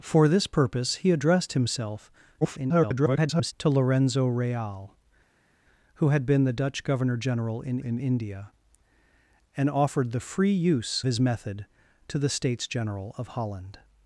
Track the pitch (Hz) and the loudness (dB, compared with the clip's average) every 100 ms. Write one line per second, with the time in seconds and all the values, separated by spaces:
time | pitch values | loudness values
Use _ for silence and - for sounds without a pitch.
0 | - 160 151 190 - - 131 120 127 - | 4 4 6 4 0 0 0 -2 -6 -2
1 | 185 165 143 180 - 135 120 - 110 107 | 0 2 2 2 0 -2 0 -2 -6 -8
2 | - _ _ _ 156 - 131 170 156 127 | -16 _ _ _ -4 -2 0 2 2 2
3 | 139 139 156 160 - - 160 135 127 131 | 2 2 2 0 -2 -2 2 2 2 4
4 | 135 131 127 120 123 120 107 98 98 _ | 2 2 0 0 -2 -4 -6 -10 -16 _
5 | _ _ _ _ _ _ _ _ _ - | _ _ _ _ _ _ _ _ _ 0
6 | 151 151 127 139 131 117 139 - - 131 | 2 2 2 4 4 0 -4 -4 -2 0
7 | 127 123 127 120 113 113 143 123 127 117 | 0 0 -2 -2 -2 -6 -4 -6 -4 -4
8 | 135 123 107 98 101 _ _ _ _ _ | 0 -2 -2 -10 -14 _ _ _ _ _
9 | _ _ _ _ _ - 139 143 143 - | _ _ _ _ _ 0 0 2 2 0
10 | 123 120 - - 196 196 170 139 - - | -2 -4 -6 0 2 4 2 2 0 -4
11 | 131 113 127 113 107 101 101 _ _ _ | -2 2 2 0 -6 -10 -14 _ _ _
12 | - 156 139 - 139 120 - 123 110 101 | -8 -2 -2 -2 -2 -4 -4 -4 -4 -6
13 | 98 - 123 - 110 98 95 101 _ _ | -10 -10 -10 -6 -6 -8 -14 -18 _ _